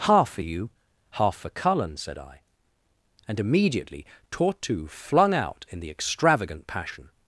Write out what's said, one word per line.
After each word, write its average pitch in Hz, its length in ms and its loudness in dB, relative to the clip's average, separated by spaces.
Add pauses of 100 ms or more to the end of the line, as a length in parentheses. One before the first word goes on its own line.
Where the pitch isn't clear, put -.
"Half 202 240 6
for - 160 -8
you, 82 280 -6 (400)
half 101 240 2
for - 140 -12
Cullen," 117 480 0
said 73 200 -10
I; 67 260 -18 (840)
and 107 140 -4
immediately 120 640 0 (240)
Tortue 123 560 -2
flung 185 480 2
out 107 340 -4
in 87 120 -10
the 80 100 -10
extravagant 101 800 0
passion. - 400 -10 (180)